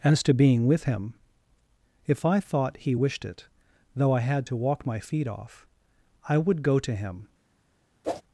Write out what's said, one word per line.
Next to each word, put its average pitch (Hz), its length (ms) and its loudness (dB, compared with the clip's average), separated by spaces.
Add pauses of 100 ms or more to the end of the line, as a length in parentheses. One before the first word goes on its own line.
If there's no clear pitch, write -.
"As 147 200 4
to 147 100 4
being 127 320 4
with 147 200 2
him, 107 280 -4 (920)
if 147 180 -2
I 180 140 2
thought 135 380 -2
he 131 180 -2
wished 127 320 -2
it, 98 220 -14 (500)
though 135 160 2
I 123 80 0
had 139 260 -2
to 127 100 -6
walk 131 280 -2
my 113 140 -4
feet 151 280 -4
off, 104 400 -14 (640)
I 147 80 2
would 160 240 0
go 139 180 2
to 127 160 -4
him." 98 340 -10 (1040)